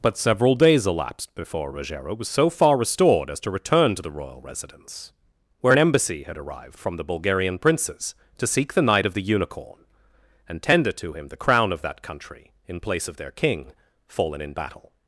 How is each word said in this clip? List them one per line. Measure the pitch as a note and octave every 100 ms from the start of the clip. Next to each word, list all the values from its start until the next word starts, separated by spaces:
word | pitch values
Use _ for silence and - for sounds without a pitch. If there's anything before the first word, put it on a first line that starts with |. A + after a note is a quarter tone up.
But | A#2 -
several | A#2 G#2+ B2+
days | B2+ D#3+ D3+ G2
elapsed | E2 C2+ - -
before | - D#2+ E2 C#2+
Rogero | C#2 C#2 C#2 C#2
was | A2 A2
so | - E3
far | - D#3
restored | C#3 A2+ - F3+ F#2 C#2
as | D2
to | G#2+
return | F#2+ - D#3+ D3
to | F2+
the | D#2+
royal | D2 C2+ B1+
residence, | B1+ - C#2+ - - - - _ _ _ _ _
where | B2+
an | C3+
embassy | D#3+ - - D#2
had | C#2 D2+
arrived | D2 B1+ B1 -
from | - E2+
the |
Bulgarian | D#2 E2+ F#2 F#2+ F#2 F#2
princes | D#3+ D#3+ - - - - _ -
to | A#2+
seek | - C#3
the | -
knight | C3 G#2 G2
of |
the | G2
unicorn, | F#2+ G#2 F2 - - - _ _ _ _ _ _ -
and | E2+
tender | - E3+ B2
to | - E2+
him | D#2 C#2+
the | -
crown | - A#2+ G#2+
of | E2
that | D2+ -
country, | - D2 - - _ _ -
in | F2
place | G#2+ F2+ -
of | -
their | C#2
king, | - D#3 E2+ D2 _ _ _ _
fallen | - E2 D2
in | D2
battle. | D2 C#2+ - - _